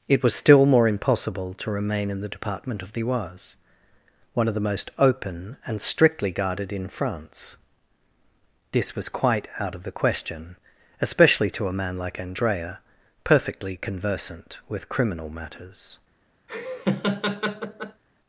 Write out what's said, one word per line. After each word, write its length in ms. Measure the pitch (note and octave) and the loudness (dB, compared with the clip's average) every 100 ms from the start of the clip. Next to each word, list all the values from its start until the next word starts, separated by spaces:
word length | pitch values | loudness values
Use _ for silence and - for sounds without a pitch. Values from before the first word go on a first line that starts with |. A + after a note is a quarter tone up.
| - | 2
It 160 | C3+ | 4
was 120 | B2 | 4
still 300 | - - C#3+ | 4 8 10
more 220 | C#3 B2+ A2+ | 10 8 6
impossible 640 | G#2 - A#2 - F#2+ F#2 | 4 2 2 0 -4 -6
to 160 | F#2 - | -6 -4
remain 380 | G2+ G#2 G#2 G2+ | -2 0 0 -2
in 120 | G2 | -4
the 80 | G2+ | -6
department 520 | - A2 F#2+ - G#2 | -6 -6 -4 -6 -8
of 120 | G2 | -6
the 100 | A#2 | -6
Oise, 520 | A2+ B2+ F2 F2+ - - _ _ _ _ _ _ _ | -2 -2 -4 -8 -12 -12 _ _ _ _ _ _ _
one 140 | - A2+ | 0 0
of 60 | |
the 60 | G#2 | 2
most 320 | G#2 G2+ - - | 0 -2 -4 4
open 600 | C#3 A#2+ G2+ F2 F#2+ C3+ | 4 4 -6 -8 -10 -10
and 160 | - G#2+ | -8 -2
strictly 500 | - - D#3+ - G2 | -2 4 2 4 -4
guarded 420 | F#2 F#2+ F#2 G2 | 0 -2 -2 -4
in 140 | G2+ F#2+ | -6 -8
France; 680 | - C3+ E2 D#2 - - - _ _ _ _ _ _ _ _ _ _ _ | -4 -4 -4 -10 -18 -18 -20 _ _ _ _ _ _ _ _ _ _ _
this 240 | B2 - | 0 0
was 140 | - - | -4 -6
quite 400 | - B2+ A2 - - | 0 2 2 -4 -8
out 160 | G2 | -6
of 80 | F2+ | -6
the 80 | F#2+ | -10
question, 640 | - C3 - - D#2+ E2 F2 _ _ _ _ | 0 0 0 -6 -10 -12 -18 _ _ _ _
especially 500 | - - D#3+ - G2+ | -2 6 6 6 0
to 160 | - G2 | 0 -2
a 60 | |
man 260 | F#2+ F#2 F#2 | -2 -4 -4
like 200 | F2+ - | -6 -6
Andrea, 600 | F#2 F#2 A#2 F#2 E2+ F#2 _ _ _ _ | -8 -2 0 0 -6 -12 _ _ _ _
perfectly 540 | - D3 - - G2 F#2 | 2 2 2 -8 -10 -8
conversant 800 | - F#2+ G2+ F#2+ - E2 - - - | -6 -4 -2 -4 -6 -12 -16 -20 -10
with 220 | G#2 - | -10 -4
criminal 400 | - A#2 E2 D#2 | 0 0 -2 -8
matters. 720 | D#2+ D#2+ - F#2 - - - _ _ _ _ _ B4 B4+ B4+ - G3 G3 G3+ G#3 - G3+ - G#3 - - _ _ _ | -10 -12 -12 -14 -12 -12 -14 _ _ _ _ _ -10 -8 -4 -2 -2 -2 -2 -4 -4 -6 -6 -12 -12 -16 _ _ _